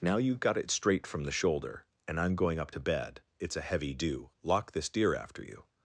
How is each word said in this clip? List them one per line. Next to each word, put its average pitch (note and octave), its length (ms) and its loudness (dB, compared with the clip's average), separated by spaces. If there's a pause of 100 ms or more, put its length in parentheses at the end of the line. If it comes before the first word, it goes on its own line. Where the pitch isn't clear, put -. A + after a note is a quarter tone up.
Now F2+ 140 4
you've B2+ 220 2
got A2 180 2
it - 140 -2
straight - 340 2
from D2 200 -6
the C#2+ 60 -4
shoulder, C#2+ 540 0 (220)
and D#2+ 120 -4
I'm F2+ 160 2
going F2 220 2
up D2+ 140 -4
to - 100 -8
bed. C2+ 400 -2 (180)
It's E2 200 -6
a D#2 40 -4
heavy D2 320 -2
dew. C2 360 -2 (140)
Lock F#2 280 0
this - 160 -2
deer G#2+ 260 2
after - 300 -6
you." G1+ 260 -16 (200)